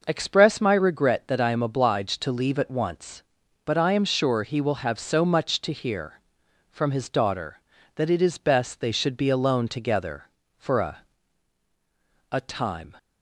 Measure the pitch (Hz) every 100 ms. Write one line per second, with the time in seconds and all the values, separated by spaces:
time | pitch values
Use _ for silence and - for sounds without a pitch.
0 | - 160 - 196 214 - 202 202 185 156
1 | 139 113 - 127 120 117 120 127 123 101
2 | 101 - - 123 131 135 131 127 101 80
3 | - - _ _ _ _ - 156 170 208
4 | 202 - 143 117 101 147 143 143 127 110
5 | - 160 175 170 - - - 147 127 98
6 | 76 - _ _ _ _ _ - 147 135
7 | 120 151 107 92 78 - _ _ _ -
8 | 156 175 180 - - 131 123 - 120 110
9 | 143 123 135 131 135 127 117 127 117 104
10 | 90 73 - _ _ _ - 123 82 -
11 | _ _ _ _ _ _ _ _ _ _
12 | _ _ _ 131 - - 117 82 78 -
13 | _ _